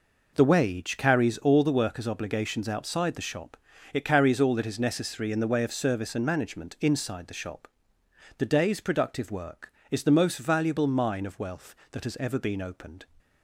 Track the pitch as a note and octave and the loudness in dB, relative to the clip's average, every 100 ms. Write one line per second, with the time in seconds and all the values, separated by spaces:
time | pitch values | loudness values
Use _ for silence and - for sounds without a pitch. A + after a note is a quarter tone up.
0 | _ _ _ - C3+ F3+ A2 F2+ - - | _ _ _ 2 6 6 2 -2 -8 0
1 | C3+ B2+ A#2+ A2+ C#3+ C#3+ D3 C3 A2 - | 2 4 4 2 4 4 4 2 0 -2
2 | A#2 G#2+ G#2 A2 A2 - G#2+ G#2+ - E3+ | -8 -6 -4 -2 -2 -4 -4 -6 -4 -2
3 | F3 - - F#2 C#2+ - _ - - C#3+ | -2 -4 -10 -10 -14 -20 _ -20 -8 -6
4 | - D3+ C3+ B2 C3+ A#2 A2+ G#2 A#2+ - | 2 4 6 4 2 2 -4 -2 -4 -2
5 | - - A2 G#2+ A2+ A#2+ A#2 - C#3 A#2+ | -8 -6 -2 -2 0 0 -2 -2 -2 -2
6 | A2 A#2+ B2+ E3 A2+ - E2 - D3+ C#3+ | -4 -4 -2 -2 -4 -8 -14 -2 0 0
7 | - F2+ E2+ - F2 - - _ _ _ | -2 -10 -12 -12 -12 -12 -20 _ _ _
8 | _ _ - - B2 D3 F3+ G#3 - D3+ | _ _ -20 -6 2 4 2 -2 -2 0
9 | B2+ - - G2 E2+ - - _ _ C#3 | 0 -4 -6 -8 -10 -14 -20 _ _ 0
10 | D3 D3+ F3+ - B2+ D#3+ D#3+ D3+ C#3+ C3 | 4 6 4 -2 0 0 0 0 0 2
11 | A#2 G2 G2 - G2 F2+ - - _ G#2 | 0 -2 -8 -6 -8 -8 -18 -20 _ -10
12 | A#2 - B2+ B2+ A2 G2 F#2 F2+ - F2+ | -8 -6 -4 -2 -4 -4 -6 -10 -18 -18
13 | - _ _ _ | -20 _ _ _